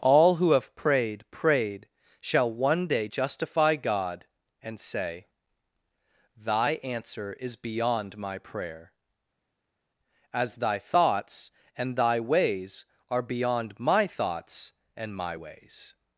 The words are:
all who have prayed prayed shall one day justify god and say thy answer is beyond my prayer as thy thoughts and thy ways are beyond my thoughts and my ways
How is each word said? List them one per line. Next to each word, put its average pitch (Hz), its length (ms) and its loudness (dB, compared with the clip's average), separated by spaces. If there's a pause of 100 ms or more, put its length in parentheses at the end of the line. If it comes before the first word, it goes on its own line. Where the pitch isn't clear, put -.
all 156 360 6
who 165 160 4
have - 220 0
prayed 120 540 0
prayed 110 580 0 (320)
shall 127 320 2
one 143 360 0
day 117 200 0
justify 156 720 0
god 101 520 -4 (360)
and 113 160 -10
say 90 480 -4 (1080)
thy 110 380 0 (100)
answer 110 480 -6
is 123 240 -6
beyond 110 600 -2
my 98 220 -8
prayer 82 540 -10 (1400)
as 123 260 -2
thy 110 200 0
thoughts 120 720 0 (260)
and 127 200 -4
thy 117 240 2
ways 113 680 0 (240)
are 123 140 0
beyond 120 560 -2
my 175 260 2
thoughts - 680 -4 (220)
and 107 200 -8
my 87 200 -4
ways - 600 -14 (220)